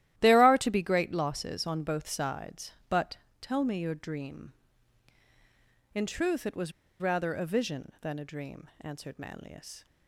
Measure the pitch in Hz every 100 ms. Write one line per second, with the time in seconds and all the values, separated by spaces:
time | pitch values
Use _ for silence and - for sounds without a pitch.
0 | _ _ 220 233 254 262 240 202 170 180
1 | 170 170 147 - - - 170 160 151 151
2 | - - 139 143 - - - - _ 180
3 | 165 - _ _ - 269 262 190 165 156
4 | - 151 139 151 - _ _ _ _ _
5 | _ _ _ _ _ _ _ _ _ 208
6 | 208 - 349 330 208 - 170 - _ _
7 | 185 180 170 156 170 220 214 139 - _
8 | 160 147 143 147 139 - - _ 151 143
9 | 143 - - - - - - - _ _